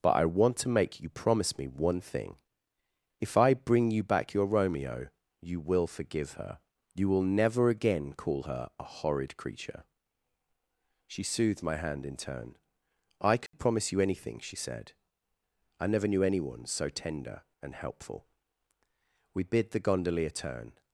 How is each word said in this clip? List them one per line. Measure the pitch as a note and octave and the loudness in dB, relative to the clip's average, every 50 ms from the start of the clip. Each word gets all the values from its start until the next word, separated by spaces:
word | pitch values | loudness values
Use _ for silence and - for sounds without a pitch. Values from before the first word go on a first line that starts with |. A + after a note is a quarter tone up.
But | - F2+ - | 4 4 4
I | A#1+ E2 | 6 4
want | E2 E2+ F#2+ A2 B2 A#2+ | 4 4 6 4 4 4
to | - - B2+ | 0 -2 2
make | A#2+ A2 F2+ - - - | 2 2 2 2 -2 -12
you | - D#2+ | -12 -12
promise | _ - - A2+ A2+ A2 F2+ - - | _ -2 2 2 2 4 2 -2 -4
me | - C#2 | -6 -8
one | C2 C2 C#2 D#2 F2 F2+ F2+ | -8 -4 0 2 2 2 0
thing, | - - - B1+ G1+ G1+ - _ _ _ _ _ _ _ _ _ _ _ _ _ _ _ _ _ | -6 -6 -6 -6 -6 -6 -14 _ _ _ _ _ _ _ _ _ _ _ _ _ _ _ _ _
if | A2 - - | -8 2 4
I | A2 A#2 C3+ C3+ | 6 6 6 4
bring | C3 - - A#2+ A#2+ A#2+ A2+ | 2 4 4 4 6 6 4
you | A2 G#2+ G2 | 2 0 2
back | - G2+ F2 - - - | 2 2 0 0 0 0
your | G2+ G2 | 0 0
Romeo, | G2 G#2+ G#2 G2 F#2 E2 C#2+ C2+ B1+ A#1+ A#1+ C2 C2+ _ _ _ _ _ _ | 4 4 4 4 2 0 -2 -4 -6 -6 -8 -10 -12 _ _ _ _ _ _
you | - E2+ F2 F2 | -10 -8 -6 -6
will | D2+ D#2 F#2 F2+ E2+ | 0 2 2 2 2
forgive | D#2+ - - D2+ _ - D#2 D2 C#2 - | 0 -4 -10 -10 _ -4 -4 -4 -6 -8
her? | - G1+ G1+ - - _ _ _ _ _ _ _ | -10 -10 -10 -10 -14 _ _ _ _ _ _ _
you | F#2 G2 | -2 2
will | G2 F#2+ F#2+ F#2 | 4 4 4 4
never | F#2+ G2 G#2 A2 A2+ A2+ B2 B2 A#2+ | 4 4 4 4 4 4 4 4 4
again | A#2 G#2+ - A2+ F#2+ D#2 C#2+ C#2 | 4 4 2 2 2 2 -2 -6
call | C#2 - - E2+ D2 C#2 C2 | -10 -6 -2 -2 -2 -2 -4
her | C#2+ C2 B1+ B1 - _ | -6 -6 -6 -8 -10 _
a | - | -14
horrid | - - - - - D#2 D2 C#2 C2+ C2 - | -14 -14 -12 -4 -2 0 0 0 -2 -6 -10
creature?" | - - B1+ G#1+ - - - - - - _ _ _ _ _ _ _ _ _ _ _ _ _ _ _ _ _ _ _ _ _ _ _ _ | -10 -10 -10 -10 -10 -12 -14 -14 -16 -20 _ _ _ _ _ _ _ _ _ _ _ _ _ _ _ _ _ _ _ _ _ _ _ _
She | _ - - | _ -10 -8
soothed | G2 - - - A#2 A2 G2 - | -6 -4 0 0 2 2 0 0
my | - D#2+ D#2+ | -2 -4 -4
hand | D#2 E2+ D#2+ C#2+ C#2+ C2+ | -2 -4 -4 -4 -6 -8
in | C#2 C2+ | -10 -10
turn." | - - - C2+ A#1+ A1+ B1 - _ _ _ _ _ _ _ _ _ _ _ _ _ | -10 -10 -8 -8 -8 -10 -12 -16 _ _ _ _ _ _ _ _ _ _ _ _ _
I | - G2+ A2+ | 2 2 2
could | A#2+ - - - _ | 2 -2 -12 -16 _
promise | - B2 A2+ A2 - - | 0 0 0 2 -2 0
you | F2+ F#2+ | 2 2
anything," | F#2+ G2 F#2 - - - A1+ A#1 | 2 2 0 -4 -6 -12 -12 -10
she | - - - | -14 -12 -10
said. | - - B1+ A#1+ A1+ G#1+ - _ _ _ _ _ _ _ _ _ _ _ _ _ _ _ _ _ _ | -10 -8 -8 -8 -10 -12 -16 _ _ _ _ _ _ _ _ _ _ _ _ _ _ _ _ _ _
"I | F2 | -2
never | G2 G#2+ G#2+ G2+ | 0 2 2 2
knew | G#2 G2+ F#2+ F#2+ | 2 4 4 4
anyone | F#2+ G2 F#2 D2+ C2+ A#1+ A#1 B1 | 4 2 0 -2 -4 -8 -10 -10
so | - - - D2+ C#2+ | -8 -6 -4 -4 -4
tender | - - - E2 D#2 D2 B1+ A#1 G1+ - _ _ _ _ | -4 -6 -6 -6 -6 -6 -8 -10 -12 -12 _ _ _ _
and | - C#2 - | -14 -12 -10
helpful." | - - D2 - _ - - - - _ _ _ _ _ _ _ _ _ _ _ _ _ _ _ _ _ _ _ _ _ _ _ | -8 -8 -10 -10 _ -12 -12 -12 -12 _ _ _ _ _ _ _ _ _ _ _ _ _ _ _ _ _ _ _ _ _ _ _
We | G2+ F#2 | -4 -2
bid | - - A#2 A2 - | 2 2 0 0 2
the | - G#2+ | -4 0
gondolier | - G#2 G2 F#2 F2 F2 E2+ E2+ D#2+ D2+ | 2 2 2 4 2 0 0 0 0 -2
turn. | - - - D2 B1+ A#1 A1+ A1+ - _ _ _ | -4 -6 -8 -8 -8 -8 -12 -14 -18 _ _ _